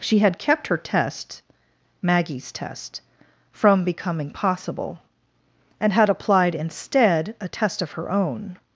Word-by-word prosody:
She 215 - +3
had 200 -3 +3
kept 295 +7 +1
her - - +1
test, - - -3 0.6
Maggie's 175 -7 0
test, - - -9 0.5
from 200 -3 +5
becoming 170 -4 -4
possible, 185 -2 -4 0.8
and 215 -1 +2
had 215 -1 +5
applied 185 -3 +3
instead 170 - +1
a 185 - -6
test 210 0 -2
of 170 - -5
her 165 - -7
own. 195 0 -2
185 Hz, 130 wpm, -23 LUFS, 170-210 Hz, 0.8 s, from